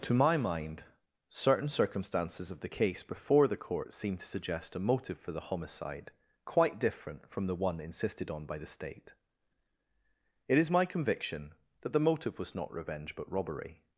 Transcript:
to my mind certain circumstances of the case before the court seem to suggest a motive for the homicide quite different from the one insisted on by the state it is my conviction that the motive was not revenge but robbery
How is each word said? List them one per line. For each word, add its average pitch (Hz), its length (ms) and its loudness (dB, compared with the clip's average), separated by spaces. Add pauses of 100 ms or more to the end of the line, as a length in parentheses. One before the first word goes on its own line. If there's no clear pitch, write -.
to - 140 2
my 147 200 6
mind 82 500 -2 (440)
certain 135 400 4
circumstances 92 800 2
of 85 120 -8
the - 80 -6
case 98 360 2
before - 460 4
the 104 80 0
court - 360 -6
seem 98 240 -2
to - 80 -8
suggest 90 520 -4
a - 20 -2
motive 110 400 0
for - 140 -8
the 78 80 -4
homicide 76 720 -6 (320)
quite - 340 2
different 78 500 -2
from - 180 -2
the 92 80 0
one 87 260 0
insisted 82 500 -4
on 76 160 -6
by 76 120 -6
the 73 60 -8
state - 480 -10 (1300)
it 131 100 6
is 160 140 4
my 180 140 6
conviction 107 680 -2 (280)
that - 120 -6
the 151 60 4
motive 156 400 2
was 92 160 -6
not 90 180 -4
revenge 76 420 -6
but - 160 -8
robbery 82 520 -4 (160)